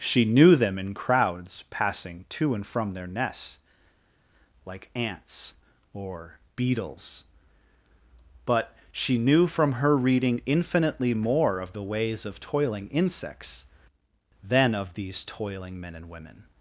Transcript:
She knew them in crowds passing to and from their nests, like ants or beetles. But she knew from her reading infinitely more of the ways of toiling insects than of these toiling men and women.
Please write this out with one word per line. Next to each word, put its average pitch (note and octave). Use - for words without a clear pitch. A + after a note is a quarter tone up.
She B2
knew C#3+
them G2
in G2
crowds F#2
passing F#2
to D3
and G2+
from G#2
their F2+
nests, G2+
like F#2+
ants -
or F2+
beetles. A2+
But A#2
she -
knew C#3+
from D#3
her C#3+
reading B2+
infinitely D3+
more A2
of F#2
the G#2
ways A2
of G2+
toiling A2
insects -
than A#2+
of G2
these F#2+
toiling F#2+
men F2
and E2
women. D#2+